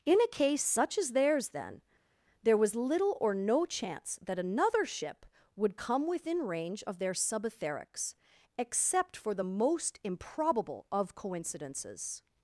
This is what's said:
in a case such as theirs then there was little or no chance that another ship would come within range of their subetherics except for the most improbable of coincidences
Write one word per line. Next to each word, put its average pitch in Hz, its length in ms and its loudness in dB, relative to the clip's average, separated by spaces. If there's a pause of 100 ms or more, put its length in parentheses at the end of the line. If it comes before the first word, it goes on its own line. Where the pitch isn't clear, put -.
in 359 160 6
a 466 100 6
case 285 340 2
such - 340 2
as 330 140 -2
theirs 277 380 2
then 101 340 -10 (600)
there 220 140 6
was 214 180 4
little 330 440 2
or 208 140 2
no 214 320 2
chance - 580 -8
that 190 140 -4
another 294 480 2
ship - 400 -8 (300)
would 202 240 -2
come 277 320 0
within 349 300 -2
range 185 460 -4
of 180 140 -6
their 185 140 0
subetherics - 1000 -4 (440)
except - 580 0
for 208 180 -4
the 185 100 -2
most 214 600 0
improbable 202 880 -2
of 202 240 -2
coincidences 151 1080 -8 (200)